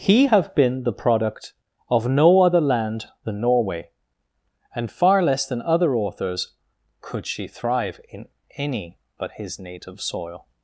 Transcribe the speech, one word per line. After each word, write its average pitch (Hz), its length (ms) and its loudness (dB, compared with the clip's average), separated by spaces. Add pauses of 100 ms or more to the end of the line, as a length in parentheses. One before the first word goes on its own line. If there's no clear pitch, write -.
He 233 220 6
have 214 300 2
been 127 300 2
the 117 100 0
product 110 580 -2 (380)
of 120 180 2
no 160 320 6
other 175 220 4
land 113 460 -2 (180)
than 101 160 -4
Norway, 107 460 0 (880)
and 120 160 -4
far 190 320 2
less 143 220 0
than 120 160 -6
other 170 340 0
authors 95 600 -4 (480)
could - 240 -8
she - 200 -8
thrive 117 600 -4
in - 220 -14 (260)
any 123 400 -6 (220)
but 92 140 -8
his 98 280 -10
native 90 400 -14
soil. 87 460 -10 (180)